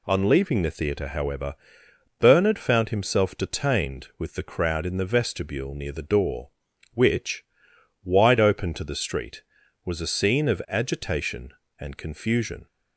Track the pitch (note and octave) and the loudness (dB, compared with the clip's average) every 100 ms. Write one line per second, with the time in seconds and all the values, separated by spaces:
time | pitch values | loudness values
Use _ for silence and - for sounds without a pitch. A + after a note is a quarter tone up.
0 | - F#2+ G2 D#3 G3+ A2+ D#2+ - D2+ C#2+ | 0 0 4 2 2 0 0 -2 -4 -4
1 | C#2 D2 C#2+ C#2 C#2 - _ _ - _ | -6 -4 -4 -4 -8 -10 _ _ -20 _
2 | _ _ A#2 D#3 G3+ G#3+ - A#2 A2 G#2+ | _ _ 6 8 4 0 2 2 2 -4
3 | - G2 F#2+ - F#2 - C#3+ A#2 C#2+ C2 | 0 0 0 -2 -6 -2 0 0 -2 -6
4 | - _ D#2+ - - - E2 D#2+ F2 F#2 | -16 _ -8 -6 -8 -2 0 0 -2 -4
5 | F#2+ A#2+ A#2 - D2+ C#2 C2+ C#2+ C#2+ C#2 | 0 0 0 -8 -8 -6 -8 -6 -8 -8
6 | D2 G#2 F2 B1 A#1+ _ _ _ _ A#2 | 2 2 2 -4 -12 _ _ _ _ 2
7 | B2 F#2+ - - _ _ _ _ _ _ | 2 2 -4 -12 _ _ _ _ _ _
8 | F#2 F#2 A2+ A#2+ G#2+ G2 F2+ D2+ D2 C#2+ | 2 4 6 6 4 4 -4 -4 -8 -8
9 | - D2 A#1 - _ _ _ _ - E2+ | -4 -6 -6 -16 _ _ _ _ -8 -6
10 | E2 - G2+ C3 D3+ F#2+ - G2+ A#2+ - | -4 0 2 2 2 -2 -2 -4 -2 -6
11 | - D#2 - A#1+ C2 _ _ _ C#2+ C#2 | -2 -2 -4 -8 -14 _ _ _ -12 -8
12 | F2 D2+ A2+ A#2+ A2 - - _ _ | -10 -6 0 0 -2 -10 -14 _ _